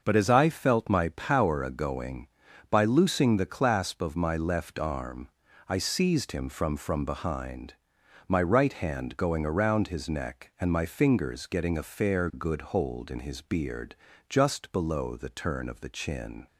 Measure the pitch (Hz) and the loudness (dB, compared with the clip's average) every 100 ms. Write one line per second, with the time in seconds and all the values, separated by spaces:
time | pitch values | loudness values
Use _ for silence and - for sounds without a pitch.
0 | - 104 101 123 160 - 139 117 - 95 | 4 4 6 6 4 2 2 2 2 2
1 | 85 - - 139 95 73 65 65 73 64 | 2 -4 0 2 4 2 -4 -4 -4 -4
2 | 62 64 58 _ _ - _ 107 107 135 | -8 -10 -14 _ _ -20 _ 4 6 6
3 | 190 - 131 104 92 - 127 104 92 - | 4 4 4 4 2 0 2 2 0 -4
4 | 85 78 82 80 82 85 - - 78 67 | -4 0 0 0 0 -2 -4 -6 -4 -4
5 | 62 64 - _ _ - - 95 - - | -8 -12 -16 _ _ -20 -4 -4 -2 0
6 | 185 160 - 73 65 - 80 76 - 76 | 2 2 0 -6 -6 -2 -2 -2 -2 -2
7 | 69 69 90 69 64 64 65 - _ _ | -2 -4 -4 -6 -8 -12 -14 -18 _ _
8 | _ - - 92 87 120 139 - 82 69 | _ -20 0 2 4 4 4 0 -4 -4
9 | 64 - 90 82 76 82 107 107 98 82 | -6 -2 0 0 0 0 2 2 0 -4
10 | 71 76 62 - - _ 87 82 82 - | -4 -4 -4 -10 -20 _ 0 0 -2 2
11 | 143 117 67 62 - 90 85 80 - - | 4 4 0 -6 -6 -2 0 -2 -4 -2
12 | 104 95 87 65 82 76 - 101 67 60 | 0 2 -2 -2 -4 -4 -2 -2 -2 -6
13 | 57 64 67 65 _ 87 67 60 60 - | -8 -8 -8 -12 _ -4 -2 -6 -12 -16
14 | - - _ 135 139 - - 95 80 76 | -20 -20 _ 2 2 0 -4 -2 0 -2
15 | 62 60 65 - 87 67 62 60 64 - | -4 -6 -10 -6 -4 -4 -6 -8 -12 -8
16 | - 67 57 55 65 | -6 -6 -8 -12 -18